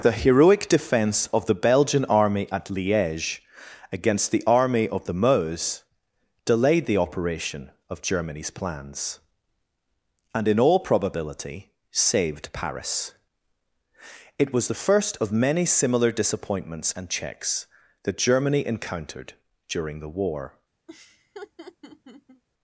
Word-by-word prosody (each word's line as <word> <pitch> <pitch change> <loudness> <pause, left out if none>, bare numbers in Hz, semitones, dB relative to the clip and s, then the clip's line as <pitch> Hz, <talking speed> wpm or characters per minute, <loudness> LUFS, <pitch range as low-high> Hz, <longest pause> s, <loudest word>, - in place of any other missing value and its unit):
The 115 -1 +2
heroic 160 +11 +7
defense 120 -10 +2
of 110 - -1
the 105 -5 0
Belgian 140 +3 +4
army 105 -3 +2
at 95 0 -6
Liege 95 -5 -1 0.5
against - - 0
the - - 0
Army 120 -1 +4
of 95 - -6
the - - -5
Meuse 85 -6 0 0.6
delayed 140 +8 +3
the 105 -4 +1
operation 85 -6 -4 0.2
of - - -11
Germany's 80 -4 -4
plans 70 -6 -7 1.1
and 110 -1 -2
in 105 +1 +3
all 175 +10 +6
probability 85 - -4 0.2
saved 75 -1 +1
Paris. - - -5 1.2
It 140 -2 0
was 120 -3 +1
the 115 - -5
first 205 +1 +2
of 110 -2 -3
many 140 +10 +1
similar 120 -6 +3
disappointments 100 -7 -3
and 90 -1 -12
checks - - -3 0.4
that - - -5
Germany 140 +3 +2
encountered 90 -9 -8 0.3
during 75 -2 -6
the 75 +2 -13
war. 75 -9 -6
105 Hz, 115 wpm, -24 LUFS, 85-130 Hz, 1.2 s, heroic